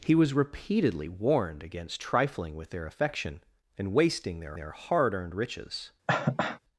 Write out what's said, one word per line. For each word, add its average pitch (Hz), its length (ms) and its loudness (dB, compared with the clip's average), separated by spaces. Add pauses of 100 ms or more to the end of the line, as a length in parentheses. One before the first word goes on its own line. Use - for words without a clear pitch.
He 160 120 6
was 156 180 6
repeatedly 139 720 2
warned 92 560 0
against 82 380 -10
trifling 113 560 0
with 80 140 -10
their 85 160 -6
affection, 82 560 -4 (360)
and 98 160 -4
wasting 123 460 2
their 78 160 -10
their 78 160 -10
hard 135 440 2
earned 87 200 -6
riches. - 580 -6 (880)